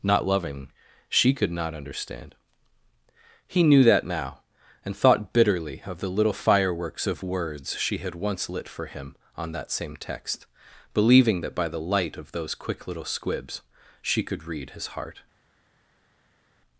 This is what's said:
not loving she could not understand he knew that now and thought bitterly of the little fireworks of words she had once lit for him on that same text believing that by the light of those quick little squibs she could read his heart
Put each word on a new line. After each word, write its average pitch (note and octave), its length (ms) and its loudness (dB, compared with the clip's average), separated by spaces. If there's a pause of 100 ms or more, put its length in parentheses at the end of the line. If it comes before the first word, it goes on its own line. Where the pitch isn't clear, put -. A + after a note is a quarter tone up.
not G2 220 2
loving E2 440 -2 (400)
she - 240 2
could G2 180 0
not E2 240 -4
understand C#2 600 -10 (1120)
he F3+ 160 2
knew C#3+ 200 8
that A2 220 6
now D2 340 -6 (440)
and G2 140 -8
thought B2 360 4
bitterly F2+ 520 2
of F2+ 140 -8
the F#2+ 100 -4
little G#2 240 2
fireworks F#2 720 0
of F#2+ 200 -4
words E2+ 520 -4
she - 220 -4
had F2 180 -6
once F#2+ 340 -2
lit - 200 -6
for - 160 -8
him C#2 300 -12 (200)
on E2 160 -6
that D#2 200 -6
same D2+ 260 -6
text - 480 -8 (480)
believing A2+ 480 6
that E2+ 160 -6
by E2+ 120 0
the D#2+ 120 -4
light F2+ 360 0
of D2+ 160 -12
those D#2+ 220 -6
quick - 320 -6
little E2+ 200 -8
squibs - 560 -4 (400)
she - 200 0
could E2+ 220 -6
read D#2 280 -8
his - 160 -10
heart - 340 -10 (1600)